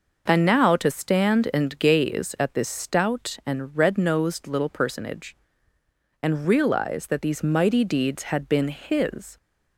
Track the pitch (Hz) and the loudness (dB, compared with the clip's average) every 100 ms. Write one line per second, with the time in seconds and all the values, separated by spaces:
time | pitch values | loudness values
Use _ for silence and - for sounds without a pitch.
0 | _ _ - 165 170 247 220 170 151 - | _ _ 2 4 6 4 4 4 0 -2
1 | - 185 202 220 233 147 143 - 151 156 | 0 2 4 2 2 -2 -2 0 2 4
2 | 139 - - - 139 - 113 - - 175 | 2 -4 -8 -4 -4 -2 -4 -8 -2 0
3 | 202 247 - - - 135 135 147 160 196 | 0 -4 -8 -10 -6 -6 -6 2 2 2
4 | 175 160 160 165 - 139 147 - 127 - | 0 2 -2 -4 -6 -4 -4 -2 -4 -4
5 | 110 - - _ _ _ _ _ _ _ | -10 -10 -14 _ _ _ _ _ _ _
6 | _ _ 156 151 151 254 277 - - - | _ _ -4 -2 2 2 2 0 -2 -6
7 | - 147 151 151 156 156 185 240 220 143 | -4 -4 -2 -2 0 2 2 2 0 0
8 | 131 139 - 147 143 147 143 147 - 302 | -2 -6 -6 -6 0 0 0 -6 -4 -2
9 | 214 - - - _ _ _ | -2 -6 -16 -20 _ _ _